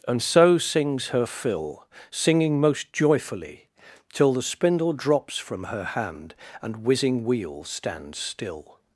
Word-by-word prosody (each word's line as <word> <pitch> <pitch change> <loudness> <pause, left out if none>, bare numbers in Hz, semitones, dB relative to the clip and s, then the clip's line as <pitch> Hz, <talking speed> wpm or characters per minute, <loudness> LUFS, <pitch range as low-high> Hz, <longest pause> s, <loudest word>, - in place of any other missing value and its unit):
And 120 -1 -1
so 170 +7 +7
sings 145 -5 -1
her 125 -2 +1
fill, 75 -8 -6 0.2
Singing 160 -3 +2
most 150 -1 +1
joyfully, 150 -3 -1 0.4
Till 140 -2 +3
the 130 - -2
spindle 170 +4 +1
drops 145 0 -1
from - - -9
her - - -7
hand, - - -7 0.3
And 110 0 -9
whizzing 130 -1 +1
wheel 110 -12 -3
stands 75 +1 -8
still. 75 -1 -9
135 Hz, 135 wpm, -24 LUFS, 120-155 Hz, 0.4 s, so